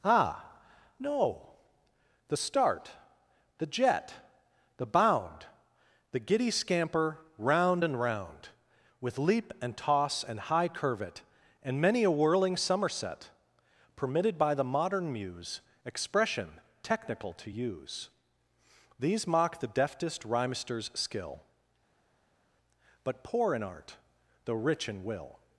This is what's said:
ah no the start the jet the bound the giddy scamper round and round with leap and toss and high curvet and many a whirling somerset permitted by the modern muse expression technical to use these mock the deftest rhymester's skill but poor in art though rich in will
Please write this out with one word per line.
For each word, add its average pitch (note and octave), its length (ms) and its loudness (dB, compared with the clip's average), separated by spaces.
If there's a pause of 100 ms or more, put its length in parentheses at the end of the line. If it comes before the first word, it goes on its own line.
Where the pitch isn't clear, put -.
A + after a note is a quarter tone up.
ah F#3 580 2 (380)
no C4 480 -2 (800)
the D3 80 0
start D#3+ 540 2 (640)
the D#3+ 80 -4
jet A3 480 2 (640)
the B2 80 -4
bound B2 600 2 (680)
the C3 80 -2
giddy A3+ 300 2
scamper E3 720 0 (180)
round E3+ 480 4
and D3 160 0
round G2+ 520 -2 (500)
with B2 180 -4
leap G#3+ 440 2
and A#2+ 120 -6
toss C#3+ 480 2
and A2 160 -8
high E3 300 0
curvet G#2+ 540 -4 (400)
and C3+ 180 -4
many A3 240 4
a F#3+ 60 6
whirling F3 480 4
somerset F3+ 720 -2 (640)
permitted E3 440 0
by D3+ 160 4
the C#3 100 0
modern E3 500 0
muse F2+ 480 -8 (240)
expression A#2+ 760 -2 (220)
technical A#2 500 -4
to - 180 -14
use G2+ 640 -8 (880)
these F3 300 0
mock E3 320 2
the A#2+ 80 -2
deftest C#3+ 540 -2
rhymester's A#2+ 720 -2
skill E2+ 460 -6 (1600)
but - 220 -6
poor A3+ 320 0
in A2 80 -2
art F2 320 -12 (480)
though A#2+ 100 -2
rich C#3 340 0
in G2 160 -8
will F#2+ 360 -8 (180)